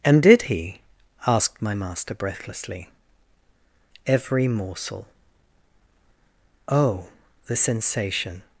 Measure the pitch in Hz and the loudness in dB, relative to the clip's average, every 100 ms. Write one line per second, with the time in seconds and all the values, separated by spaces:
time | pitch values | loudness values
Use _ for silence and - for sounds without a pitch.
0 | 151 151 165 233 - 92 85 - _ _ | 6 6 8 6 6 -4 -6 -14 _ _
1 | _ _ - 117 - - 110 101 95 87 | _ _ 0 2 0 -4 -6 -4 -6 -10
2 | - 104 98 92 - - - 90 - _ | -12 -6 -6 -8 -14 -14 -12 -12 -14 _
3 | _ _ _ _ _ _ _ _ _ - | _ _ _ _ _ _ _ _ _ -10
4 | - 131 - 131 131 113 95 87 - 98 | 0 0 2 0 0 -2 -4 -10 -12 -12
5 | - _ _ _ _ _ _ _ _ _ | -16 _ _ _ _ _ _ _ _ _
6 | _ _ _ _ _ _ - 139 139 95 | _ _ _ _ _ _ 0 2 2 0
7 | 85 - _ _ - 117 - 113 - - | -10 -20 _ _ -8 -2 -2 -2 -4 -4
8 | 101 - 95 90 - _ | -4 -6 -8 -12 -18 _